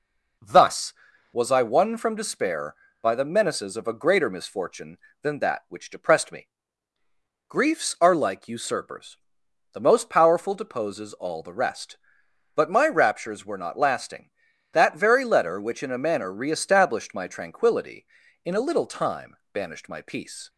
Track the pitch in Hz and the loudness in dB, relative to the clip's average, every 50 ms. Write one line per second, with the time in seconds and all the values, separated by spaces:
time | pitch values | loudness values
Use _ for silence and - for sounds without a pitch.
0 | _ _ _ _ _ _ _ _ 113 104 127 180 139 - - - - - _ _ | _ _ _ _ _ _ _ _ -16 6 8 8 8 8 2 -6 -10 -10 _ _
1 | _ _ _ _ _ _ - 117 120 117 131 127 123 107 117 156 196 220 226 226 | _ _ _ _ _ _ -4 -4 0 2 2 2 2 2 2 2 2 2 -2 -4
2 | - 226 220 208 214 - - _ 117 95 82 76 73 73 - _ _ _ _ _ | -4 -4 -4 -4 -8 -10 -6 _ -4 -4 -2 -4 -6 -10 -12 _ _ _ _ _
3 | - 113 117 120 135 147 170 214 208 165 135 - 104 98 95 113 98 113 113 110 | -2 -2 0 0 -4 0 0 0 0 0 -2 -4 -8 -8 -8 -6 -6 -6 -6 -2
4 | 135 156 196 196 147 113 90 85 - - - 98 87 82 - - 80 78 87 _ | 2 2 2 2 2 0 -4 -6 -12 -8 -6 -6 -6 -6 -10 -14 -16 -16 -18 _
5 | _ _ _ _ - 147 147 131 107 87 69 - _ _ 92 - - - - - | _ _ _ _ -6 -6 -4 -2 -2 -2 -2 -4 _ _ -16 -16 -16 -16 -18 -6
6 | _ - 160 143 - - 82 - _ _ _ _ _ _ _ _ _ _ _ _ | _ 4 4 4 4 -6 -12 -18 _ _ _ _ _ _ _ _ _ _ _ _
7 | _ _ _ _ _ _ _ _ _ _ - 180 254 311 320 - - - - _ | _ _ _ _ _ _ _ _ _ _ 0 2 2 2 0 -2 -6 -8 0 _
8 | 170 180 185 156 123 98 95 - - - 117 117 - - 113 98 - - - - | 6 6 6 6 2 0 -2 -6 -10 -12 -10 -10 -6 -4 -4 -6 -6 -8 -16 -16
9 | - - - _ _ _ _ _ _ _ _ _ _ _ _ 98 110 147 214 247 | -16 -20 -20 _ _ _ _ _ _ _ _ _ _ _ _ 0 4 4 4 4
10 | - _ - 175 165 165 170 175 - 190 196 190 220 _ - 123 107 104 95 101 | 2 _ 4 6 6 6 6 2 0 -6 -6 -6 -10 _ -6 -6 -6 -6 -6 -10
11 | 107 104 - _ - 90 82 80 82 87 87 104 127 90 - - - - - _ | -12 -14 -12 _ -10 -8 -8 -8 -12 -12 -4 -2 -2 -2 -2 -8 -16 -18 -18 _
12 | _ _ _ _ _ _ _ _ _ _ _ - 156 151 185 247 294 320 226 160 | _ _ _ _ _ _ _ _ _ _ _ 0 0 2 2 2 2 2 4 4
13 | 131 110 104 - - 117 107 101 - 104 104 92 87 85 - - 143 139 127 113 | 4 4 2 -2 -8 -10 -12 -12 -10 -12 -10 -8 -8 -8 -2 0 0 0 0 -2
14 | - - - - _ _ _ _ _ _ _ _ _ _ - 151 180 202 180 156 | -6 -12 -16 -18 _ _ _ _ _ _ _ _ _ _ 4 4 4 4 4 0
15 | 196 220 240 269 262 233 202 131 87 82 87 101 101 113 117 - 147 131 127 123 | 4 4 4 4 2 2 2 2 2 2 -4 -6 -6 -6 -6 -6 -6 -8 -6 -4
16 | 139 160 170 135 101 95 95 104 127 147 160 - - - 196 196 185 160 117 101 | -2 -2 -2 -2 -4 -6 -8 -6 -4 -4 -4 -4 0 2 4 4 4 4 0 -6
17 | - - - 101 90 90 - - 90 85 - - - 233 190 107 - 65 57 50 | -6 -8 -10 -8 -8 -8 -10 -12 -12 -12 -6 0 0 0 2 0 -4 -8 -16 -18
18 | _ _ _ _ _ _ _ _ _ 170 180 214 254 320 320 208 127 - - - | _ _ _ _ _ _ _ _ _ -4 -4 -2 -2 0 0 -2 -2 -2 -4 -4
19 | 160 131 87 71 64 60 _ _ _ _ _ 104 95 82 78 - - - 85 76 | -4 -4 -4 -6 -12 -16 _ _ _ _ _ -6 -6 -6 -10 -16 -14 -14 -14 -14
20 | - - - 120 - - - - - - _ | -12 -10 -12 -12 -10 -12 -16 -18 -18 -20 _